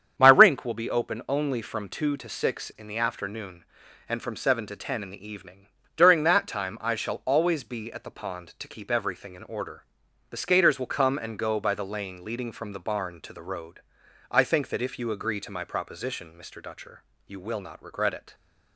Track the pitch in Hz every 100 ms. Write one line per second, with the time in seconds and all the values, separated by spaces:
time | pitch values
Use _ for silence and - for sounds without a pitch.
0 | _ - 131 135 208 135 123 110 117 120
1 | 117 110 - 143 147 123 - 113 101 -
2 | 151 143 113 - 143 - - - 107 107
3 | 117 - 101 110 98 87 _ _ - -
4 | - 117 120 110 143 120 107 101 - 120
5 | 98 101 104 104 90 98 98 _ _ -
6 | 180 165 156 185 - 104 95 101 113 117
7 | - 110 - 143 175 160 - 120 110 117
8 | - - 101 90 87 - - - 101 120
9 | 101 90 98 90 - 107 87 78 _ _
10 | _ _ _ - - 185 175 131 127 -
11 | 131 139 113 107 110 110 104 98 98 104
12 | 98 92 92 117 120 - 104 98 101 104
13 | 90 87 - 87 85 92 82 - _ _
14 | _ - _ 123 131 156 135 110 127 -
15 | 117 104 113 104 - 95 87 95 87 85
16 | 127 - 82 85 - - 85 82 - -
17 | _ _ _ 98 98 110 87 90 85 -
18 | 104 95 - - _ _ _